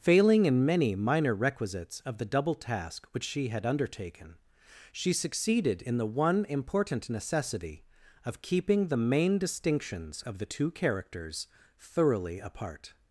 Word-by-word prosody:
Failing 200 +3 +8
in 130 -2 +5
many 150 - +3
minor 125 +5 +2
requisites 100 -7 -3
of 130 -4 -6
the 120 - -4
double 140 +8 +1
task 110 - -7
which - - -6
she 140 -3 -2
had 110 +1 -4
undertaken, 90 - -4 0.6
she 180 - 0
succeeded 220 +7 +1
in 120 -1 -2
the 115 - 0
one 160 - +2
important 145 - -2
necessity 105 - -4 0.4
of - - -9
keeping 195 +1 +2
the 140 - 0
main 150 +12 +3
distinctions 150 - -3
of 120 -6 -10
the 105 - -6
two 145 +8 -2
characters 85 - -4 0.3
thoroughly 105 - +1
apart. - - -11
135 Hz, 140 wpm, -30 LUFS, 105-170 Hz, 0.6 s, Failing